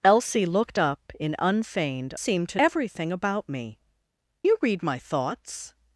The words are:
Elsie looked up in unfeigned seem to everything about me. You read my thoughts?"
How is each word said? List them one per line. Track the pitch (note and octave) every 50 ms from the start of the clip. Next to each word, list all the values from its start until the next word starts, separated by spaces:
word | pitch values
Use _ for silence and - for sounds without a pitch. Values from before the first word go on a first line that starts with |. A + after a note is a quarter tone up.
| -
Elsie | F#3+ G#3 A#3+ - - - A#3 F#3+
looked | E3+ E3+ G3+ A3+ - - G3+
up | E3 C#3+ C#3 _ _ - - -
in | D#3 D#3 D#3 -
unfeigned | - F#3 G3+ A3 A3 - - F#3 D#3+ C#3 C3 C3 B2+ C3 -
seem | - - - G3 F3 E3+
to | - -
everything | F#3+ C#4+ E4 - E4+ C4 G3 - - E3 E3 F3+
about | F3+ - G3+ G3 G#3+ -
me. | - C#3 B2+ A#2+ A2 G#2+ _ _ _ _ _ _ _ _ _ _ _ _ _
You | - F#4+ A4+ -
read | - A#3+ G3+ F3
my | F3+ D#3 C3 B2
thoughts?" | - - D#3+ C#3+ B2+ C#3+ A3+ _ _ - - - - - _ _ _ _ _